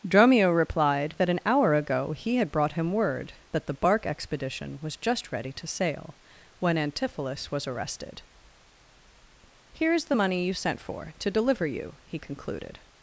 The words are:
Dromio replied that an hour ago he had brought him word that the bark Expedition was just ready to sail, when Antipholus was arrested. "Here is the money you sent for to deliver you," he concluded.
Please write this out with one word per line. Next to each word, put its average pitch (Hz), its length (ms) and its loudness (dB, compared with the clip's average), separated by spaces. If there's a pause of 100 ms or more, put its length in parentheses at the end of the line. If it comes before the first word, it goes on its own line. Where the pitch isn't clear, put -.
Dromio 208 420 8
replied 156 680 2
that 180 100 4
an 175 160 0
hour 220 300 4
ago 143 380 0
he 226 240 -2
had 202 140 0
brought 151 200 2
him 165 200 -2
word 151 420 -2 (180)
that 156 160 -2
the 147 60 -4
bark 196 340 2
Expedition 139 720 -6
was 156 160 -8
just - 340 -2
ready 123 200 -6
to - 160 -12
sail, 156 480 -4 (440)
when 170 180 2
Antipholus 147 760 -4
was 143 160 -4
arrested. - 560 -8 (1500)
"Here 320 220 0
is 339 120 0
the 285 100 0
money 190 320 2
you 185 80 -2
sent - 260 -2
for - 400 -10
to 202 120 -2
deliver 220 360 2
you," - 280 -6 (100)
he - 120 -10
concluded. - 640 -10 (240)